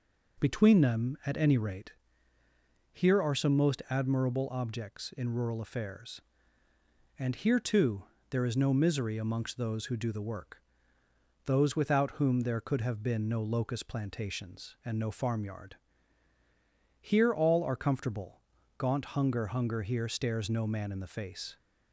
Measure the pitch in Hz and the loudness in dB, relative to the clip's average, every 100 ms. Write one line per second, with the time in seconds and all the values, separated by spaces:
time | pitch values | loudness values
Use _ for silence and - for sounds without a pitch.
0 | _ _ _ - 139 - 214 208 131 113 | _ _ _ -2 -2 6 8 8 6 2
1 | 120 147 - 143 151 131 107 95 - - | -2 -4 -6 2 4 4 2 -6 -12 -20
2 | _ _ _ _ _ _ _ _ _ - | _ _ _ _ _ _ _ _ _ 2
3 | 180 196 156 139 151 139 143 135 - 131 | 4 4 2 0 2 4 4 0 -2 -2
4 | 135 131 131 127 135 127 120 110 104 - | 2 2 2 0 -4 -4 -4 -6 -10 -12
5 | - - 120 120 117 113 107 123 104 95 | -14 -6 -4 -2 -2 -4 -6 -6 -6 -10
6 | 117 - _ _ _ _ _ _ _ _ | -16 -18 _ _ _ _ _ _ _ _
7 | _ - 131 123 214 240 - 214 139 101 | _ -6 -4 0 2 2 4 4 4 0
8 | - _ _ 131 123 117 139 135 165 143 | -10 _ _ -2 0 2 2 4 2 2
9 | 113 110 110 113 113 - 113 110 - 117 | -2 -2 -2 -2 -4 -4 -4 -4 -4 -4
10 | 117 107 107 104 - - _ _ _ _ | -4 -4 -6 -8 -10 -20 _ _ _ _
11 | _ _ _ _ - 135 147 156 143 143 | _ _ _ _ 0 2 2 2 2 2
12 | 139 - 139 127 120 117 - 139 117 110 | 0 2 2 2 0 -2 -2 -2 -2 -2
13 | 113 113 107 113 107 117 113 117 - 117 | -2 -2 0 -2 0 -2 -2 -6 -6 -8
14 | 101 - 101 - 95 92 - - 120 110 | -8 -6 -6 -8 -12 -16 -18 -14 -6 -2
15 | 110 - 127 113 98 92 92 - _ _ | -2 -2 -4 -2 -6 -10 -16 -20 _ _
16 | _ _ _ _ _ _ _ _ _ _ | _ _ _ _ _ _ _ _ _ _
17 | - 208 233 160 160 170 147 131 147 135 | 0 2 4 2 2 2 0 -2 0 0
18 | 127 104 92 - _ _ _ _ 131 139 | -2 -6 -10 -16 _ _ _ _ -2 -2
19 | - 143 139 120 104 127 120 113 101 120 | -4 0 0 0 -2 -2 -2 -2 -2 -2
20 | 117 - 123 113 107 113 110 110 104 98 | -2 -4 -2 -2 -2 -2 -2 -4 -4 -6
21 | 92 - 95 90 - - _ _ _ | -8 -8 -10 -10 -14 -16 _ _ _